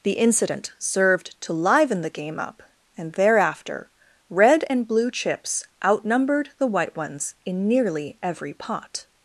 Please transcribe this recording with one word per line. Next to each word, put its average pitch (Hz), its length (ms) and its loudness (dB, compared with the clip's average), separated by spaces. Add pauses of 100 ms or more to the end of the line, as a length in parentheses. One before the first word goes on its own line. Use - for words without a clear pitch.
The 202 140 -2
incident 220 600 0
served 185 600 0
to - 120 -8
liven 202 480 2
the 160 80 -6
game 151 300 -10
up, - 240 -12 (340)
and 160 160 -10
thereafter 190 800 0 (380)
red 247 400 6
and 247 180 0
blue 226 220 0
chips - 580 -6 (180)
outnumbered 262 760 0
the 269 100 0
white 180 300 -2
ones 147 380 -8 (100)
in 190 220 -4
nearly 190 540 0
every 151 320 -6
pot. - 520 -10 (180)